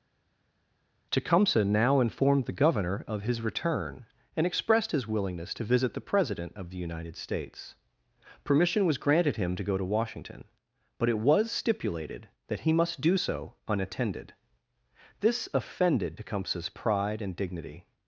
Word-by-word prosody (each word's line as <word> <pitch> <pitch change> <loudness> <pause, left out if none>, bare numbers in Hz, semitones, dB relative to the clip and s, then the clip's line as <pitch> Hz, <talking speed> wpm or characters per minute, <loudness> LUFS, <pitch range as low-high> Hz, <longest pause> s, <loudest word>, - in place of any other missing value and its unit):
Tecumseh 170 - +4
now 115 +7 +4
informed 135 +3 +3
the - - -4
governor 105 - +2
of 105 -2 -4
his 115 0 -1
return 130 +1 -3 0.3
and 160 - +2
expressed 220 +5 +2
his 135 -9 -1
willingness 95 -5 -3
to 115 - -5
visit 125 +2 +2
the - - -8
president 105 - 0
of 95 -4 -9
the 90 - -9
United 85 -2 -7
States. - - -7 0.7
Permission 175 +7 +4
was 155 -5 +2
granted 150 +1 +3
him 90 -4 -1
to - - -5
go 100 -2 0
to 95 - -2
Washington, 110 +4 -3 0.6
but 120 - +3
it 115 - +1
was 155 - +4
stipulated 85 - -3 0.2
that - - -4
he 160 - +3
must 165 +1 +1
do 175 +5 +4
so - - -3
unattended. 100 -3 -3 0.9
This 230 +4 +2
offended 180 -3 0
Tecumseh's 95 -5 -4
pride 105 0 -1
and 95 -4 -5
dignity. 85 -3 -7
115 Hz, 145 wpm, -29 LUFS, 95-160 Hz, 0.9 s, Tecumseh